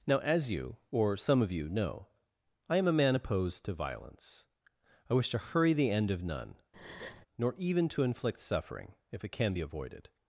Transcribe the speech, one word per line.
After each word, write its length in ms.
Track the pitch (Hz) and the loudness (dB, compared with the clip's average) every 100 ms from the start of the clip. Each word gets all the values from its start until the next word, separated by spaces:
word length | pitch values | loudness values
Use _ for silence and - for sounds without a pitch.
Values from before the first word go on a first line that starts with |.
| - | 2
Now, 120 | 139 | 0
as 300 | 147 165 131 | 2 0 2
you, 280 | 82 64 - _ | -2 -4 -10 _
or 260 | 123 104 101 | 2 2 2
some 240 | - 135 | 4 4
of 100 | 101 | 4
you, 180 | 87 76 | 0 -2
know, 380 | 101 92 - - _ _ _ _ _ - | -2 -2 -4 -14 _ _ _ _ _ -2
I 80 | 175 | 2
am 100 | 185 | 4
a 60 | |
man 220 | 156 139 | 4 4
opposed 520 | 127 - 98 90 - | 2 0 0 0 -4
to 80 | - | -8
violence; 760 | 80 71 57 60 - - - - _ _ _ _ _ _ | -4 -6 -6 -12 -16 -16 -16 -20 _ _ _ _ _ _
I 60 | |
wish 160 | 127 123 | 0 2
to 80 | 113 | -4
hurry 340 | - 165 165 | 0 2 4
the 160 | 151 131 | 4 4
end 220 | 104 104 | 4 2
of 120 | 92 | 0
none, 380 | 87 69 53 - _ - - - - - - - | -2 -4 -8 -16 _ -20 -18 -12 -14 -14 -18 -2
nor 180 | 117 - | -2 0
even 320 | 180 175 170 | 0 2 2
to 140 | - | 2
inflict 360 | 127 120 120 - | 0 0 -4 -4
suffering, 560 | - 82 - - 95 - _ | -2 -2 -2 -12 -12 -18 _
if 120 | 101 | -10
it 60 | 101 | -10
can 240 | - 110 | -2 0
be 100 | 90 | 0
avoided. 500 | 73 78 64 60 - _ | -4 -6 -8 -12 -20 _